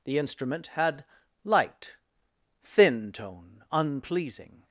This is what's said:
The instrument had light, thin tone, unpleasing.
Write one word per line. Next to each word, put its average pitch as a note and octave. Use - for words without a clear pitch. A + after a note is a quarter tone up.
The C3
instrument C#3+
had D#3
light, G3
thin A#2+
tone, F#2+
unpleasing. D#3